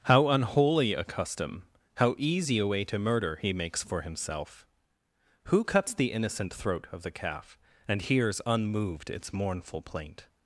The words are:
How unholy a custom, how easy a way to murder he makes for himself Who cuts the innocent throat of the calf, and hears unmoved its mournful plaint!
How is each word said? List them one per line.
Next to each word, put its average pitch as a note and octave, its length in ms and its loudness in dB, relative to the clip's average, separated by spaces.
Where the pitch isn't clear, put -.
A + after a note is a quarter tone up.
How C#3 240 8
unholy C#3+ 640 4
a D#2 100 -2
custom, - 580 -6
how B2 200 4
easy D3+ 400 0
a G#2 80 2
way G2+ 200 0
to G#2+ 120 -4
murder G#2 420 0
he G2 140 0
makes E2+ 300 -4
for F2 180 -4
himself D#2+ 640 -8
Who G3+ 180 4
cuts - 300 2
the B2+ 180 2
innocent G#2+ 400 -2
throat F2 400 -2
of F2+ 120 -10
the F2+ 80 -6
calf, - 480 -8
and G2+ 140 0
hears A#2+ 460 2
unmoved G#2+ 640 0
its - 200 -10
mournful F#2 520 -4
plaint! - 420 -10